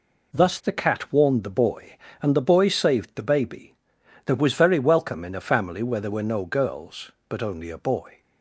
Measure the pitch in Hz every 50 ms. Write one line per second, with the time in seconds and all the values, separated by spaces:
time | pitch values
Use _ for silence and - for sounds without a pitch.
0 | _ _ _ _ _ _ - 127 175 180 - - _ - - - - 160 123 -
1 | - _ - 143 151 139 135 117 95 101 92 127 120 104 76 - - - - _
2 | - - - _ - 147 139 147 127 135 175 185 196 202 - - - 165 135 113
3 | 95 _ _ - 107 113 147 147 123 - - - - - _ _ _ _ _ _
4 | _ _ - - _ - 135 - 151 135 - - 165 180 185 147 123 143 165 160
5 | - - 127 - 87 90 95 92 - - 135 117 98 87 82 98 113 123 120 107
6 | 101 104 101 107 107 110 113 104 92 87 - 139 135 95 67 71 82 85 - -
7 | - - _ _ _ _ 113 110 117 107 92 80 82 85 82 76 _ 135 127 95
8 | - - - _ _ _ _ _